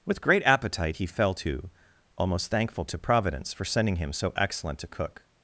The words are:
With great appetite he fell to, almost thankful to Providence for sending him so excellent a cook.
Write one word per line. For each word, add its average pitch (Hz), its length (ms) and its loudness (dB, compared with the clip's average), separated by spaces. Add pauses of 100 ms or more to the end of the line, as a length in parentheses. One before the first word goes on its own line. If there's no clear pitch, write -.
With 95 160 -2
great 185 220 4
appetite 104 540 2
he 98 80 -2
fell 95 280 2
to, 82 360 -4 (480)
almost 92 320 0
thankful 107 360 -2
to - 120 -8
Providence 98 560 0
for 95 120 -6
sending 107 320 2
him 73 160 -2
so - 220 -2
excellent - 480 -4
a - 40 -12
cook. - 360 -8 (200)